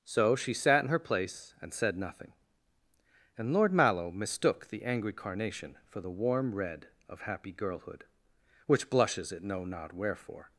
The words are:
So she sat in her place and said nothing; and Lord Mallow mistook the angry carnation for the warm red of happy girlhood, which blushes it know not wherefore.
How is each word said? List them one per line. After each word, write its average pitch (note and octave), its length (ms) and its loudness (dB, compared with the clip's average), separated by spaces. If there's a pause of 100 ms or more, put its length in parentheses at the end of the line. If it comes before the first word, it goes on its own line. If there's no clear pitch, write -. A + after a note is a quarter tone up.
So A#2 320 4
she C3 180 -4
sat C#3+ 300 4
in C3 60 -4
her D#3+ 100 2
place F#2+ 640 -4
and E2+ 120 -12
said G2+ 240 0
nothing; - 360 -8 (1040)
and A#2 160 -2
Lord G3+ 180 4
Mallow G#2 400 6
mistook G#2 560 0
the G#2 160 -8
angry A2+ 300 -2
carnation G#2 720 -6
for - 160 -10
the F2+ 80 -8
warm B2 440 0
red F2 340 -6 (200)
of - 140 -14
happy G2 300 -8
girlhood, F2+ 520 -6 (640)
which - 240 4
blushes G2+ 420 2
it E2+ 120 -10
know F#2+ 200 -6
not E2+ 300 -10
wherefore. F2+ 540 -6 (100)